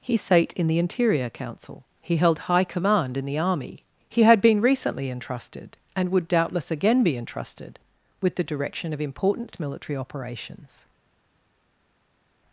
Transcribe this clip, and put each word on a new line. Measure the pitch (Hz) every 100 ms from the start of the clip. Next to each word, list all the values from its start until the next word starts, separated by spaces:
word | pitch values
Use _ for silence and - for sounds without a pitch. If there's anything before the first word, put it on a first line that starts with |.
He | - 233
sate | - 175 170
in | -
the | 160 165
interior | 175 - 240 151 123
council; | - 123 113 - - _ _
he | - 170
held | 175 160 -
high | 180
command | 185 180 196 208 131 127
in |
the | 135 147
army; | 180 170 123 - _ _ _
he | -
had | 220 226
been | 233 214
recently | 233 269 - - 135
entrusted, | 123 - 123 - - - - _
and | 190 180
would | 185 165
doubtless | 170 165 175 -
again | 151 196 254
be | 202 123
entrusted, | 117 - - - - - _ _ _ _
with | 185 -
the |
direction | 160 143 139 - 165
of | 147
important | 147 - 196 220 240 -
military | 147 139 - 139
operations. | 131 143 120 120 - - 135 - - _ _ _ _ _ _ _ _ _ _ _ _ _ _ _ _